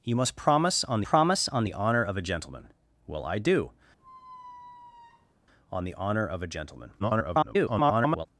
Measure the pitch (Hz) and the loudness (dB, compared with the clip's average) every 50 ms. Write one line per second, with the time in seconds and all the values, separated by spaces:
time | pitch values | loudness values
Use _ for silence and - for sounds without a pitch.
0 | _ 120 120 120 127 - - - - 160 147 151 165 180 - - - - 123 107 | _ 0 0 0 0 -2 -4 0 2 4 4 4 4 2 0 0 -2 0 0 -2
1 | 101 - - 156 156 175 185 - - - 139 123 110 104 - - 101 113 117 120 | 2 4 4 6 6 4 2 0 -2 -2 0 0 0 0 -2 0 0 2 2 2
2 | 110 95 95 98 90 90 90 82 - 69 64 62 60 - _ _ _ _ _ _ | 0 0 -4 -4 -4 -4 -4 -4 -6 -10 -16 -18 -18 -20 _ _ _ _ _ _
3 | _ - 78 76 64 76 90 107 107 165 185 151 87 - - _ _ _ - _ | _ -10 -10 -8 -6 -4 -4 -2 0 2 0 0 0 -4 -12 _ _ _ -20 _
4 | _ - - - - 1017 1017 1017 1017 988 988 988 988 988 988 988 960 960 960 932 | _ -20 -20 -20 -20 -20 -20 -20 -20 -20 -20 -20 -20 -20 -20 -20 -20 -20 -20 -20
5 | 932 932 _ _ _ _ _ _ _ _ _ _ _ _ 95 92 90 92 - - | -20 -20 _ _ _ _ _ _ _ _ _ _ _ _ -6 -6 -4 -6 -6 -6
6 | 95 101 107 110 107 80 87 87 90 82 - 80 76 - 67 60 58 - - _ | -4 -2 0 0 -2 -2 -4 -6 -6 -8 -8 -10 -10 -10 -14 -18 -20 -20 -10 _
7 | 98 110 110 110 - - 87 156 139 - - 202 170 - 113 - 143 143 107 113 | -2 0 0 0 0 0 0 0 0 2 2 0 0 2 2 2 4 4 4 4
8 | 120 147 165 80 82 _ _ | 2 2 0 -2 -4 _ _